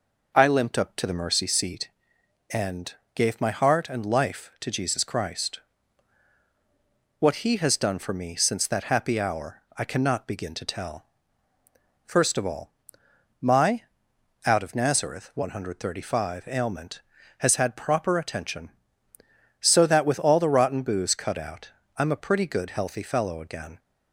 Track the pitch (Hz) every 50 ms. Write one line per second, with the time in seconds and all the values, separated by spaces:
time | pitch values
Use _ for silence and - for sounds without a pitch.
0 | _ _ _ _ _ _ _ 135 135 143 143 135 120 117 - - 98 - _ -
1 | - 95 90 85 85 85 - - 95 90 - - - 92 82 - - - _ _
2 | _ _ _ _ _ _ _ _ _ _ - 113 101 95 90 90 87 - - _
3 | _ _ _ - 117 113 110 - 120 113 104 - 135 139 151 165 156 - 131 120
4 | 107 104 110 131 139 107 90 - - - _ _ - 123 107 - 92 80 - -
5 | - - - 123 104 87 82 - - - - - _ _ _ _ _ _ _ _
6 | _ _ _ _ _ _ _ _ _ _ _ _ _ _ _ _ _ _ _ _
7 | _ _ _ _ - 151 - - - 233 240 196 160 139 - - - 107 98 92
8 | - - 98 90 90 85 85 - - - 107 92 - - 113 101 - - 135 120
9 | - - 117 110 101 95 82 80 76 76 - _ _ _ - - 120 - - 135
10 | 131 139 127 113 _ - 104 87 98 80 82 - - - - 110 95 82 78 80
11 | _ _ _ _ _ _ _ _ _ _ _ _ _ _ _ _ _ _ _ _
12 | _ - - 175 160 - - 120 98 92 78 80 82 _ _ _ _ - _ _
13 | _ _ _ _ _ _ _ _ - 127 127 131 147 190 240 233 _ _ _ _
14 | _ _ _ _ _ _ _ _ - 117 113 104 98 - - 123 120 143 143 -
15 | - 69 69 95 - - _ 123 95 90 - 104 92 90 85 _ - 98 85 95
16 | - - - 120 104 87 90 90 - 120 127 131 123 113 95 78 82 90 - -
17 | _ _ _ - - - _ _ - 127 - - 131 123 - - - - 151 160
18 | - 185 180 175 156 - - 101 82 - - 85 80 80 _ _ _ _ _ _
19 | _ _ - _ _ _ _ _ _ _ _ _ - - - 175 170 160 165 156
20 | 143 147 135 - - 151 151 170 170 156 139 127 123 131 135 131 131 123 107 95
21 | 92 90 - - - 107 92 87 78 78 78 - - - _ _ _ _ _ -
22 | 143 156 147 - - - 196 196 196 151 - 98 90 87 - - 98 90 - 107
23 | 98 - - 127 110 95 85 80 80 - - 82 76 78 82 - _ _ _ _
24 | _ _